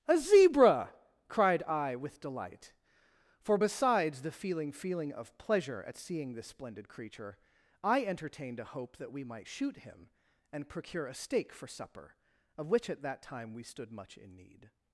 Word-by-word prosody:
"A 320 +2 +6
zebra!" 345 -5 +8 0.3
cried 190 -6 +4
I, 150 -6 -2
with 145 +3 -11
delight; 140 -4 -11 0.7
for 210 -1 +2
besides 205 - +2
the 160 - -6
feeling 160 -7 -5
feeling 170 -3 -6
of 115 -3 -14
pleasure 180 - -2
at - - -14
seeing 155 -8 -7
this 115 -1 -12
splendid 110 -7 -14
creature, 100 -3 -14 0.5
I 240 +4 +3
entertained 150 -9 -8
a 110 - -12
hope 125 -4 -11
that - - -13
we 140 -1 -10
might 115 -5 -14
shoot 280 0 -5
him - - -21 0.4
and 145 -1 -9
procure - - -8
a - - -11
steak - - -3
for - - -15
supper, - - -15 0.4
of 155 0 -9
which 235 +1 +1
at 175 - -7
that 135 -2 -7
time 115 -4 -12
we 120 0 -13
stood 115 -1 -14
much 100 -3 -16
in 95 -1 -22
need. 90 +1 -26
145 Hz, 175 wpm, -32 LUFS, 120-195 Hz, 0.7 s, zebra